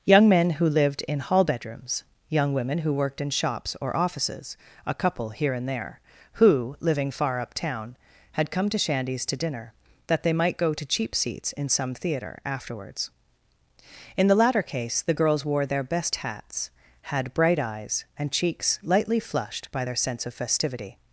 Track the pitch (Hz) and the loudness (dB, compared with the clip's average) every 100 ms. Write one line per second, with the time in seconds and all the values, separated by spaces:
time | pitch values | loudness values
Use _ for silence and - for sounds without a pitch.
0 | - 190 220 180 175 156 165 151 143 139 | 8 8 10 8 4 2 2 4 2 0
1 | - 147 - 185 175 123 113 113 123 - | -4 -4 2 4 4 0 -6 -12 -8 -10
2 | _ _ _ 151 143 139 123 160 156 143 | _ _ _ 0 2 0 0 0 0 0
3 | 139 - 143 - 147 117 - - 135 - | 0 -2 -4 0 -2 -2 -8 -6 -4 0
4 | 175 - - 135 131 - - - - 139 | -2 -2 -6 -6 -12 -16 -20 -10 -8 0
5 | 185 - 110 107 147 127 127 127 98 - | -2 0 -8 -2 -2 -2 -4 -6 -8 -12
6 | _ - - - 226 139 120 143 165 143 | _ -20 -20 6 6 6 0 -4 0 0
7 | 139 - 143 123 120 - 160 120 110 123 | -2 0 -2 0 -4 -6 -4 -4 -8 -14
8 | _ - _ - 156 180 202 208 - 139 | _ -20 _ -4 -2 0 0 0 0 0
9 | 127 131 - 131 165 123 110 _ _ _ | -2 -4 -4 -4 -4 -6 -12 _ _ _
10 | - 160 170 165 175 - 165 151 139 - | -2 0 2 2 0 0 -2 -2 -4 -4
11 | 220 - 123 - - - 143 - 131 123 | -2 -2 -4 -4 -8 -6 -2 -2 -2 -4
12 | 175 139 98 - - 135 - 113 98 - | -4 -4 -6 -10 -8 -8 -8 -10 -10 -10
13 | - _ _ _ _ _ _ _ - - | -10 _ _ _ _ _ _ _ -20 -20
14 | - - 196 202 233 233 - 135 117 - | -10 2 4 6 4 2 -2 -6 -4 -4
15 | - 160 156 151 143 143 139 139 131 170 | -2 2 2 2 0 -2 0 -2 -2 -4
16 | - - 127 107 _ - - _ _ _ | -2 -4 -6 -8 _ -10 -10 _ _ _
17 | - 143 127 - 165 165 117 107 107 - | -6 -4 -2 2 2 2 -2 -6 -6 -8
18 | - - 147 - 175 - - - 156 190 | -8 -6 -4 0 -2 -2 -4 -4 0 0
19 | - 233 - 139 107 - - 135 127 123 | 2 -2 -2 -4 -4 -10 -8 -6 -4 -4
20 | 135 120 123 - 120 - 147 123 101 - | -4 -4 -8 -8 -4 -2 -2 -4 -10 -14
21 | _ | _